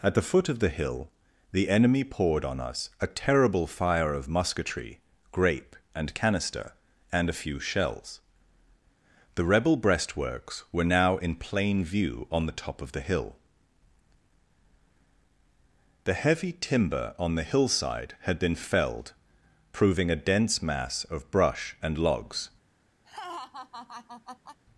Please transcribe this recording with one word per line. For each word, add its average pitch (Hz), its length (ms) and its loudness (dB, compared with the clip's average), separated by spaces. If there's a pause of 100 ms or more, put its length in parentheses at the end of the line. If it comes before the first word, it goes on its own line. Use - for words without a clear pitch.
At 104 120 2
the 220 80 6
foot 180 260 2
of 127 100 -4
the 107 100 2
hill 65 420 -4 (400)
the 95 180 2
enemy 123 340 6
poured 82 400 0
on 65 160 -6
us 62 300 -8 (100)
a 98 80 0
terrible 113 600 2
fire 82 460 0
of 69 160 -6
musketry, 78 720 -4 (320)
grape 87 440 0 (180)
and 78 220 -4
canister, - 580 -2 (380)
and 87 180 0
a 82 100 -6
few 71 200 -6
shells. - 600 -4 (1160)
The 92 80 2
rebel 113 340 6
breastworks 73 960 0
were 85 140 2
now 92 320 4
in 87 180 -2
plain 101 480 0
view 80 480 -2
on 80 160 0
the 76 40 -4
top - 300 -10
of 67 120 -12
the 78 80 -4
hill. 71 340 -4 (2750)
The 95 80 2
heavy 165 460 0
timber 76 600 0
on 85 160 0
the 80 80 -2
hillside 69 800 -2
had 87 180 -2
been 85 160 2
felled, 65 580 -2 (580)
proving 92 380 2
a 82 60 2
dense 98 480 0
mass 69 480 -4
of 76 180 -10
brush - 540 0
and 78 140 -2
logs. 80 540 -2 (2250)